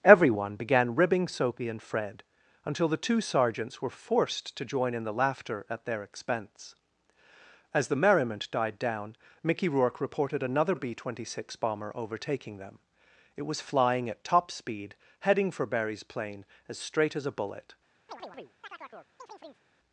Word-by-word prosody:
Everyone 120 - +10
began 120 +1 +3
ribbing 180 0 +5
Soapy 120 -4 -2
and 110 0 -7
Fred, 110 -2 -5 0.4
until 165 +3 +1
the 160 0 0
two 230 +4 +1
sergeants 125 - 0
were - - -1
forced - - -1
to - - -6
join 125 -1 -1
in 115 - -4
the 110 -1 -4
laughter 130 -4 -1
at 115 0 -7
their 115 -3 -3
expense. 100 - -7 1.0
As - - +2
the - - +1
merriment 130 - +4
died 110 -2 -2
down, 110 -3 -3 0.3
Mickey 165 +3 +1
Rourke 130 -4 +2
reported 140 +1 -2
another 150 +8 +2
B 130 -9 -6
twenty 115 -2 -8
six - - -9
bomber 105 -2 -3
overtaking 115 0 -6
them. 95 +1 -16 0.6
It 145 - -6
was 155 +1 -4
flying 125 -3 +2
at 105 - -9
top 175 0 +4
speed, 105 -3 -9 0.2
heading 200 -1 +3
for - - -3
Barry's 110 -4 -2
plane 100 -2 -8 0.2
as - - -10
straight 155 0 +1
as 145 -2 -4
a - - -2
bullet. - - -8
125 Hz, 150 wpm, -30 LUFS, 110-150 Hz, 1.0 s, Everyone